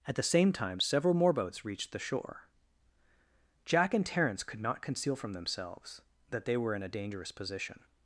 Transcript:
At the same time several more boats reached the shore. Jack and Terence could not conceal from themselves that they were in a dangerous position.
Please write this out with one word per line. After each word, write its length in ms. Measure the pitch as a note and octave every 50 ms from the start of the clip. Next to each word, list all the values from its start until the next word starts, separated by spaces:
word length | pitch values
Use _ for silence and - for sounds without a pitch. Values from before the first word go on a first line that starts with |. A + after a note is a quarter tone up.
| _
At 80 | - B2
the 80 | - C3
same 280 | - - E3+ F#3 G3
time 280 | F#3 - G#2 F#2 F#2 F#2
several 340 | - - - C#3+ D3 F3+ F3
more 200 | F3 E3+ F3+ D#3
boats 300 | B2 G2 F2 - - -
reached 280 | G#2+ G2+ - - -
the 80 | - G2+
shore. 480 | - - C3+ B2+ - - - - - _ _ _ _ _ _ _ _ _ _ _ _ _ _ _ _ _ _ _ _ _ _ _ _
Jack 280 | - E3 E3+ F3+ F#3+ -
and 120 | A3 F#3
Terence 380 | - - F3 E3 B2+ G2 - -
could 160 | - - G#2+
not 220 | G#2+ A2+ C3 -
conceal 340 | - - C3 - - C#3+ C3+
from 180 | B2 - G#2+ G2
themselves 680 | F2 F2 - - - F#2 F2 F#2 - _ - - - _ _ _ _ _ _
that 140 | - A#2 -
they 120 | - A#2+
were 160 | B2 A#2 A2 G#2
in 100 | G2+ F#2+
a 60 | F#2
dangerous 420 | G2 G#2 G2+ G#2 G2+ F#2+ E2+ -
position. 500 | - - G2+ F#2+ G2 F#2+ - - - - - _ _ _ _